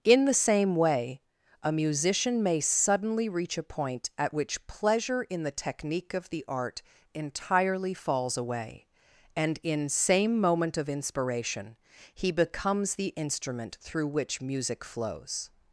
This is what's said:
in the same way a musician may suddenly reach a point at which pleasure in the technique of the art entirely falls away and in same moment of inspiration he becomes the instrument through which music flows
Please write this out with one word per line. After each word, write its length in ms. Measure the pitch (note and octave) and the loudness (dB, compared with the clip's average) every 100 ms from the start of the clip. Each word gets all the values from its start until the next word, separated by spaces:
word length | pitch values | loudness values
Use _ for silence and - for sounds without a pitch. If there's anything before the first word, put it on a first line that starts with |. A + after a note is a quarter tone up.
in 220 | - B3+ | 8 8
the 80 | C#4 | 8
same 420 | B3 - G3+ G3 | 4 4 4 4
way 460 | E3+ E3 C#3 A#2+ C3 _ _ _ _ | 4 4 4 -2 -10 _ _ _ _
a 100 | D#3 | -2
musician 720 | D#3 D#3 D3 F3 G3 B3 A#3+ | 0 0 2 0 2 0 2
may 180 | G3 D#3+ | 2 2
suddenly 720 | - - - G3+ A3 A3 A3+ | 2 2 2 2 0 -2 -2
reach 260 | F3 F3 - | -2 -2 -6
a 60 | |
point 460 | - - C#3 B2 - - | -6 -4 -4 -4 -8 -4
at 160 | D3 | -2
which 340 | D3+ D3 - - | 0 -4 -6 -10
pleasure 540 | - G#3 A3+ A3 B3+ | 0 2 2 0 -4
in 200 | - F3+ | -4 -4
the 80 | D3+ | -4
technique 640 | - D3+ - D3+ E3+ - | -4 -8 -6 -4 -6 -4
of 160 | F#3 - | -8 -6
the 160 | E3 - | -8 -6
art 360 | C3 B2 - _ _ _ | -6 -6 -8 _ _ _
entirely 800 | D#3 D3+ - - F#3 F#3+ F#3+ F#3+ | -10 -8 -10 2 4 4 0 -4
falls 440 | F#3 - C3+ B2+ B2+ | -4 -2 0 0 -4
away 500 | A#2+ A#2+ A2+ - _ _ _ _ _ | -4 -4 -6 -12 _ _ _ _ _
and 240 | - D#3 D3+ | -2 -2 0
in 260 | E3 D3+ D3 | -2 -2 0
same 500 | - - F#3 G#3+ A#3 | 0 4 4 4 4
moment 380 | F#3 E3+ E3 D#3+ | 4 4 2 -2
of 120 | D3 | -4
inspiration 880 | C#3+ - - B2+ A#2+ A2+ A2+ G#2 A2+ _ - - | -4 -4 -2 -2 -2 -4 -8 -10 -18 _ -20 -20
he 160 | - F#3+ | -4 0
becomes 640 | E3 E3 - G3 G3+ G3 | 2 2 2 0 0 0
the 140 | - G3 - | -2 -4 -2
instrument 600 | D3 - - B2 A2 - | -4 -4 -4 -6 -8 -12
through 260 | - D#3+ D3 | -6 -4 0
which 340 | D3 C3 - | -2 -2 -6
music 440 | C3 C3+ B2 A#2 | -4 -4 -4 -6
flows 680 | - - A2 D#2 C2 - - _ _ | -8 -6 -4 -6 -8 -10 -10 _ _